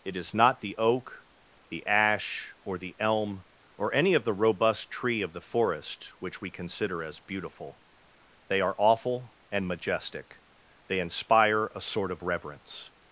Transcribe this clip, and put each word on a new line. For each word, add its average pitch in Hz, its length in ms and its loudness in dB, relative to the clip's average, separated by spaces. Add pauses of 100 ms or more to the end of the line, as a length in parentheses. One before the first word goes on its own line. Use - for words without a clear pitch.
It 95 120 -6
is 90 180 -6
not 120 280 4
the 98 160 -8
oak, 117 480 0 (440)
the - 160 -8
ash, 104 680 0 (100)
or 95 140 -4
the 87 200 -10
elm, 107 460 0 (320)
or 104 180 -2
any 170 200 4
of 135 100 2
the 113 80 0
robust 107 580 2
tree 117 320 -4
of 85 100 -4
the 87 80 -10
forest 92 800 -2
which 90 220 -10
we 95 100 -8
consider 90 520 -6
as 78 180 -10
beautiful; 82 600 -12 (680)
they 98 120 2
are 95 180 2
awful 120 560 2 (160)
and 101 160 0
majestic, 87 720 -6 (480)
they 95 120 0
inspire 107 760 4
a 98 60 -8
sort 98 320 -4
of 85 100 -6
reverence. 82 680 -6 (220)